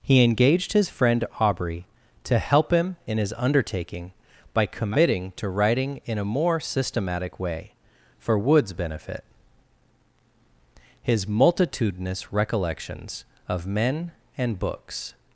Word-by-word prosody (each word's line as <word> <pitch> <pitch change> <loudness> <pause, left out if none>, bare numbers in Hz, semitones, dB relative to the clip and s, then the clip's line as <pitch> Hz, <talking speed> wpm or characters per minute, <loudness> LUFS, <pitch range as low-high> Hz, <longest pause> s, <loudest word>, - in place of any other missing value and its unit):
He 130 -2 +7
engaged 125 - +4
his 210 -4 +4
friend 120 -2 +2
Aubrey 90 -5 0 0.4
to - - +2
help 150 +3 +3
him 175 +1 +2
in 110 - -3
his 105 0 -1
undertaking, 95 - -1 0.4
by 110 -2 +3
committing 105 - +1
to 100 - -4
writing 120 +8 +1
in 115 -2 -3
a 100 - -2
more 160 +10 +1
systematic 95 - -3
way, 85 -3 -5 0.5
for 110 -2 +1
Wood's 130 -2 +4
benefit, 80 -3 -7 1.8
his 110 -5 0
multitudinous 105 - +1
recollections 105 -5 -3 0.2
of 90 -1 -3
men 125 - -1 0.3
and 120 -7 -2
books. - - -6
110 Hz, 115 wpm, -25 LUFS, 95-135 Hz, 1.8 s, He